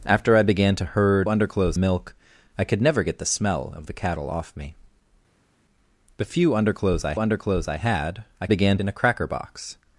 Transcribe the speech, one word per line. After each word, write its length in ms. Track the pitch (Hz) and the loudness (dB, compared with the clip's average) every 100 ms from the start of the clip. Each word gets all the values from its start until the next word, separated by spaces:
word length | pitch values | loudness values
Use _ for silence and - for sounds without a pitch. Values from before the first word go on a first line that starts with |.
After 300 | - 104 - | 2 2 6
I 80 | 110 | 4
began 320 | 104 95 98 | 4 4 2
to 100 | 101 | 2
herd 460 | 90 107 101 98 98 | -2 0 2 2 2
underclothes 500 | 107 104 - 90 87 | 0 0 0 0 2
milk 360 | 95 90 - - _ _ _ - | 0 0 -4 -20 _ _ _ -6
I 60 | |
could 160 | 95 104 | -2 2
never 220 | 135 139 | 2 2
get 160 | 82 - | -2 -4
the 60 | |
smell 480 | 87 - 104 82 - 82 | -6 -2 -2 -2 -6 -12
of 100 | 76 | -14
the 60 | |
cattle 360 | - 90 82 69 | -6 -4 -4 -4
off 260 | 82 80 - | -6 -8 -14
me. 180 | 71 - - _ _ _ _ _ _ _ _ _ _ _ _ - | -14 -16 -20 _ _ _ _ _ _ _ _ _ _ _ _ -8
The 60 | |
few 300 | 107 170 170 | -4 2 2
underclothes 500 | 107 107 101 98 85 | 4 2 2 0 0
I 100 | 76 76 | -2 -2
underclothes 500 | 110 104 104 92 80 | 0 0 0 -2 -2
I 100 | 76 | -4
had 480 | 110 92 78 92 - _ | -2 -2 -4 -8 -18 _
I 60 | 101 | -2
began 320 | 98 98 98 | 2 4 2
in 80 | 101 | -2
a 60 | |
cracker 340 | - 123 117 78 | 0 0 0 -4
box. 500 | - - - - - _ | -6 -10 -16 -18 -20 _